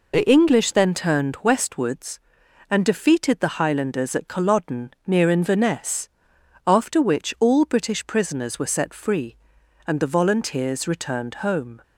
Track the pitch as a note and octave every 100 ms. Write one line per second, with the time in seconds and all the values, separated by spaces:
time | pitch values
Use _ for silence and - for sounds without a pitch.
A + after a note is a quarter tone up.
0 | _ D#3 - C#4+ E4 A#3+ - - G3 F3
1 | F3+ D3 C#3 - A3 B3+ - - A#2+ C3+
2 | - - _ _ _ _ - G3+ G3+ G3+
3 | - E4 - A#3+ E3 - D#3 C#3+ C3+ C3
4 | B2+ - - - F3+ G#3 - B2 B2 _
5 | - F3+ E3+ F3 F3+ G3 A#3 C#3+ - -
6 | - _ _ _ _ _ - G3+ - D#4+
7 | A#3+ D3+ - - A#3 C4+ D#4 A#3+ - G#3+
8 | - A3 F#3+ C#3 A#2+ - C3+ - - -
9 | - G3 A#2 _ _ _ _ _ - D3+
10 | D3 E3+ F3+ G#3+ - C#3 C3 C3 - E3+
11 | - B2+ A#2+ - G3+ F3+ A#2+ A2+ _